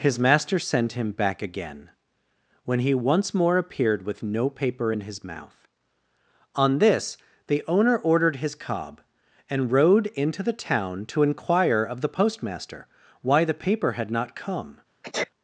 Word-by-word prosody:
His 140 Hz, -4 st, +2 dB
master 150 Hz, +9 st, +4 dB
sent 120 Hz, -9 st, -1 dB
him 115 Hz, -3 st, -3 dB
back 100 Hz, -1 st, -2 dB
again, 85 Hz, -7 st, -9 dB, 0.7 s
when 125 Hz, 0 st, 0 dB
he 135 Hz, +2 st, +2 dB
once 150 Hz, +12 st, +1 dB
more 175 Hz, 0 st, +4 dB
appeared 110 Hz, -, -1 dB
with 105 Hz, +3 st, -7 dB
no 110 Hz, +5 st, -1 dB
paper 125 Hz, -4 st, -2 dB
in 110 Hz, -1 st, -2 dB
his 100 Hz, -1 st, -11 dB
mouth. 80 Hz, -3 st, -14 dB, 0.9 s
On 135 Hz, 0 st, +3 dB
this 215 Hz, -2 st, +3 dB, 0.3 s
the 145 Hz, 0 st, 0 dB
owner 215 Hz, +8 st, +4 dB
ordered 165 Hz, -5 st, +3 dB
his 150 Hz, +2 st, -4 dB
cob, -, -, -8 dB, 0.5 s
and 135 Hz, -3 st, -1 dB
rode 185 Hz, +11 st, +6 dB
into 150 Hz, +7 st, -2 dB
the 235 Hz, +3 st, -1 dB
town 100 Hz, -, -3 dB
to 150 Hz, +4 st, +1 dB
inquire 145 Hz, -4 st, +2 dB
of 125 Hz, +2 st, -7 dB
the 150 Hz, -, 0 dB
postmaster 195 Hz, -, -3 dB, 0.4 s
why 140 Hz, +5 st, +4 dB
the 160 Hz, -1 st, 0 dB
paper 205 Hz, +7 st, -1 dB
had 115 Hz, -3 st, -5 dB
not 115 Hz, +1 st, -3 dB
come. -, -, -8 dB
135 Hz, 155 wpm, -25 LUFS, 110-165 Hz, 0.9 s, rode